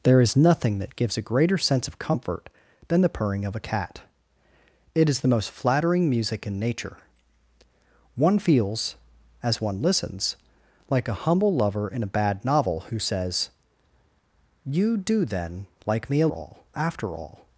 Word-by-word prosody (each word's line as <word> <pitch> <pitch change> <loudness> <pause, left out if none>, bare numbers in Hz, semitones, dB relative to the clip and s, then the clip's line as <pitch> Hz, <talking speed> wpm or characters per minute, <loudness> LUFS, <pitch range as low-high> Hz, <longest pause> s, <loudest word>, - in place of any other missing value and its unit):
There 130 0 +8
is 120 -4 +4
nothing 135 -9 +5
that 95 - -8
gives 120 -5 -1
a 110 - -5
greater 160 +11 +3
sense 135 -6 +2
of - - -14
comfort - - -3 0.4
than 170 +2 +4
the 175 - +5
purring 100 -5 -3
of 100 +1 -5
a 110 - -6
cat. - - -5 0.9
It 160 -1 +5
is 135 -3 +1
the - - +1
most 115 -5 +2
flattering 165 +7 +2
music 110 -4 -1
in 100 -1 -5
nature. 115 +2 -4 1.2
One 170 +10 +4
feels, 115 - +1 0.5
as 115 -2 0
one 100 -3 -3
listens, 130 - 0 0.5
like 130 -2 +1
a 115 +2 -5
humble 190 +5 +4
lover 105 - 0
in 115 +4 -5
a 100 - -7
bad 100 -2 0
novel, 135 - +1
who 115 -2 -4
says: 90 - -1 1.1
"You 195 +11 +1
do, 215 +1 +1
then, 90 - -6 0.2
like 110 +4 -2
me 140 +1 +2
a 160 - +5
all 155 - -6
after 155 -7 -3
all?" 80 -3 -12
120 Hz, 165 wpm, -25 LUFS, 100-160 Hz, 1.2 s, There